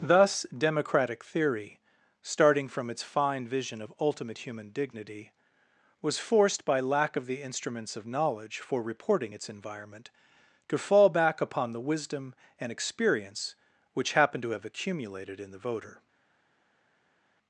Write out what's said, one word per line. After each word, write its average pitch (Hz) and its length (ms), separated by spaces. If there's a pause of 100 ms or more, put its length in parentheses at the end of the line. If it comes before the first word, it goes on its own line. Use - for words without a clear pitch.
Thus 185 440
democratic 143 760
theory, 127 560 (440)
starting 143 440
from 123 220
its 117 140
fine 139 440
vision 120 360
of 107 180
ultimate 139 380
human 110 320
dignity, 107 640 (680)
was 147 160
forced 202 460
by 135 160
lack 143 380
of 127 80
the 131 160
instruments 123 560
of 107 100
knowledge 117 540
for 127 200
reporting 117 540
its 104 160
environment, 104 640 (580)
to 151 100
fall 202 300
back 160 320
upon 131 320
the 117 80
wisdom 143 560 (240)
and 117 140
experience 110 840 (380)
which - 180
happened 143 320
to 120 60
have 107 160
accumulated 101 760
in 98 120
the 98 120
voter. 107 380 (1500)